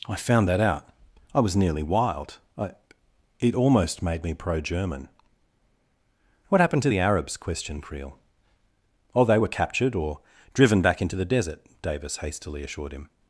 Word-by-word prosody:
I -, -, -5 dB
found 115 Hz, -6 st, +3 dB
that 90 Hz, +2 st, +2 dB
out. 110 Hz, -2 st, +1 dB, 0.5 s
I -, -, +4 dB
was 100 Hz, -2 st, +1 dB
nearly 85 Hz, -6 st, +2 dB
wild -, -, -1 dB, 0.2 s
I -, -, -5 dB, 0.7 s
It 120 Hz, -1 st, +2 dB
almost 125 Hz, -, +3 dB
made 85 Hz, -2 st, -3 dB
me 85 Hz, -, -3 dB
pro 85 Hz, -1 st, -4 dB
German!" 85 Hz, -4 st, -5 dB, 1.4 s
"What 195 Hz, -2 st, +6 dB
happened 160 Hz, -5 st, +3 dB
to 140 Hz, -, +4 dB
the 100 Hz, -8 st, +3 dB
Arabs?" 95 Hz, -2 st, +1 dB
questioned 75 Hz, -1 st, -7 dB
Creel." 70 Hz, -2 st, -13 dB, 1.0 s
Oh, 125 Hz, +1 st, +7 dB
they 110 Hz, -2 st, +5 dB
were 110 Hz, -2 st, +3 dB
captured 125 Hz, +3 st, 0 dB
or 75 Hz, -4 st, -4 dB, 0.3 s
driven 115 Hz, -8 st, +6 dB
back 90 Hz, 0 st, +3 dB
into 95 Hz, 0 st, -3 dB
the 95 Hz, -, -2 dB
desert," 125 Hz, +5 st, -2 dB
Davis 75 Hz, -1 st, -5 dB
hastily 75 Hz, -1 st, -9 dB
assured 70 Hz, +1 st, -9 dB
him. 70 Hz, +3 st, -14 dB
90 Hz, 160 wpm, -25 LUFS, 75-110 Hz, 1.4 s, Oh